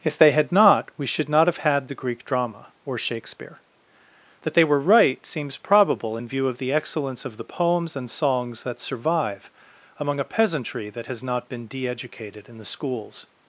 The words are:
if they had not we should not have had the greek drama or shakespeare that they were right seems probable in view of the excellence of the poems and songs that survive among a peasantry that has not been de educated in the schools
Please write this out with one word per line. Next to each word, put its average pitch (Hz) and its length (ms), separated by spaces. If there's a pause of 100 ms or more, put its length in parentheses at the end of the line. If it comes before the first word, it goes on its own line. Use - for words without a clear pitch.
if 160 140
they 156 140
had 139 200
not 175 460
we 143 80
should 143 240
not 156 180
have 165 100
had 143 300
the 120 80
greek 120 300
drama 120 440 (160)
or 131 120
shakespeare - 640 (800)
that 156 120
they 165 120
were 147 160
right 165 440
seems 143 320
probable 135 600
in 117 120
view 135 220
of 123 80
the 131 160
excellence 143 520
of 113 120
the 113 80
poems 170 500
and 123 160
songs 123 520
that 123 180
survive 123 680 (460)
among 143 220
a 143 60
peasantry 135 640
that 117 180
has 120 160
not 123 260
been 120 180
de 131 200
educated 110 600
in 117 80
the 110 80
schools 110 600 (220)